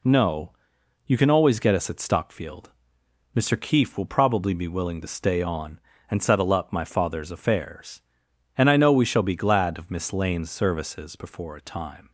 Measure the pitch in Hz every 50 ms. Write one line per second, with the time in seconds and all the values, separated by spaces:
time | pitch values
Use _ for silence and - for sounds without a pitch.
0 | _ 127 135 135 113 87 78 76 85 - _ _ _ _ _ _ _ _ _ _
1 | _ - 127 117 135 143 151 156 160 143 117 107 - 110 98 87 - - 85 -
2 | - - - 82 78 _ - - 85 78 - - - - _ _ _ _ _ _
3 | _ _ _ _ _ _ _ 120 - - 117 110 - - - 151 127 - - -
4 | 95 - - - 135 131 117 104 87 98 92 87 90 85 87 92 90 87 85 82
5 | 78 - - - - 101 90 87 87 87 82 78 78 76 82 - _ _ _ _
6 | _ _ 107 101 - - 110 98 95 90 98 92 85 _ - 87 82 - - -
7 | 87 82 78 80 76 82 87 - - 120 110 90 76 - 80 - - - - -
8 | _ _ _ _ _ _ _ _ _ _ _ - 131 143 143 143 147 147 143 131
9 | 120 - - 117 98 95 90 85 - 104 104 98 92 85 82 85 85 - 87 85
10 | - - - 95 95 92 87 85 80 78 - - 110 95 87 78 78 - - -
11 | 78 78 - _ - - - - 85 80 76 73 _ - - 87 82 73 69 -
12 | - _